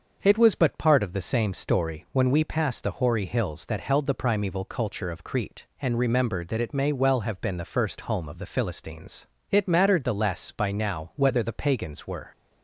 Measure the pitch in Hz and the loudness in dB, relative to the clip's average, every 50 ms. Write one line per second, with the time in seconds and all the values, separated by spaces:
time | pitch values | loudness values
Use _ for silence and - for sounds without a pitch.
0 | _ _ _ _ - 196 202 214 233 226 - _ 170 139 _ - - 160 151 127 | _ _ _ _ 2 4 6 6 6 4 6 _ 2 2 _ 2 4 6 6 6
1 | 104 90 87 98 - - - 117 110 101 92 - - - 123 95 85 80 80 76 | 4 0 -2 -4 -2 0 2 2 2 2 0 -4 0 0 2 2 2 0 -4 -8
2 | - _ - 131 127 127 131 156 156 - - 160 160 135 120 - - 101 - - | -12 _ 0 2 2 4 4 2 2 0 0 0 0 0 -2 -2 -4 -4 -2 0
3 | 127 123 117 110 98 85 - 120 107 82 76 76 - - 110 98 - - 135 147 | 0 2 2 0 -2 0 0 0 0 0 -2 -8 -4 -4 -4 -4 0 0 0 2
4 | 143 127 135 - - 123 113 104 104 98 87 95 95 _ - - 113 101 - - | 2 0 -2 0 0 0 0 2 0 -2 -2 -4 -6 _ -2 -2 -2 -2 -2 -4
5 | 98 87 85 82 - - - 131 107 - _ - - _ _ _ - 127 117 117 | -4 -4 -6 -6 -8 -4 -2 -2 -2 -4 _ -18 -20 _ _ _ -2 -2 0 0
6 | 123 117 120 127 127 113 104 87 85 85 113 110 120 - - 139 135 147 147 123 | 2 2 2 2 2 0 -2 -4 -2 -2 -2 -2 -2 -2 -2 -2 0 0 0 2
7 | 131 135 135 123 98 120 101 - - 107 90 87 87 - - 131 113 101 - - | 2 2 2 2 0 -4 -6 -4 -4 -4 -2 -4 -6 -2 0 0 0 0 -4 -8
8 | - - 113 92 80 73 71 82 95 - - 131 117 92 85 - - 82 78 80 | -4 -2 -2 -2 -2 -6 -8 -8 -10 -4 -2 -2 -2 -2 -4 -6 -8 -10 -12 -12
9 | - - - - - _ _ _ _ _ - 202 196 - 170 170 190 202 196 160 | -12 -10 -10 -10 -10 _ _ _ _ _ 0 0 2 2 2 4 4 4 4 2
10 | 123 127 104 101 110 101 85 - - - - - 107 98 101 104 107 104 90 80 | 2 -2 0 0 0 0 -2 -4 -8 -10 -4 -2 -2 0 0 0 -2 -2 -2 -4
11 | 80 - _ - 139 135 117 123 107 113 - - - 147 135 113 - 78 73 - | -8 -10 _ 0 0 2 2 0 -2 -2 -6 -2 0 0 0 0 -2 -8 -8 -10
12 | - - 92 78 - - - _ _ _ _ _ | -8 -8 -8 -8 -8 -14 -20 _ _ _ _ _